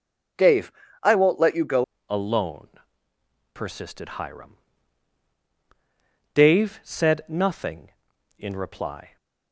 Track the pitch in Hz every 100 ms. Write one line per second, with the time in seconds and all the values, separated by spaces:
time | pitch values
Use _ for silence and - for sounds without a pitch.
0 | _ _ _ - 185 127 - _ - _
1 | 185 214 190 - 160 170 147 131 127 _
2 | _ 104 101 110 90 78 - _ _ _
3 | _ _ _ _ _ - 104 - 87 -
4 | 85 - 76 73 69 _ _ _ _ _
5 | _ _ _ _ _ _ _ _ _ _
6 | _ _ _ - 147 180 214 - - -
7 | 160 156 - 160 190 - 85 82 - _
8 | _ _ _ _ 101 95 92 - 80 71
9 | - _ _ _ _